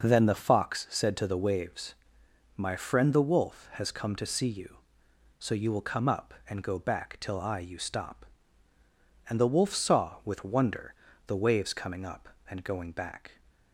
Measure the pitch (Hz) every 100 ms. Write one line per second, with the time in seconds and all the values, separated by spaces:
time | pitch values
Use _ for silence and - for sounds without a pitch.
0 | 113 117 107 98 - 117 - - - -
1 | 110 101 101 92 101 95 87 - - -
2 | _ _ _ _ _ - 98 92 - 127
3 | 143 147 143 170 - - - - 101 -
4 | 107 101 104 - 127 101 - - _ _
5 | _ _ _ _ - 107 110 104 - 117
6 | 127 110 - - - 101 95 92 - 107
7 | - - - 95 87 101 90 90 - 117
8 | 85 - - _ _ _ _ _ _ _
9 | _ _ - 113 120 151 202 - - 147
10 | 85 - - 95 98 120 123 - - -
11 | - - - 98 113 110 92 - 98 90
12 | 92 - - _ - 92 90 92 87 85
13 | 87 - - - _ _ _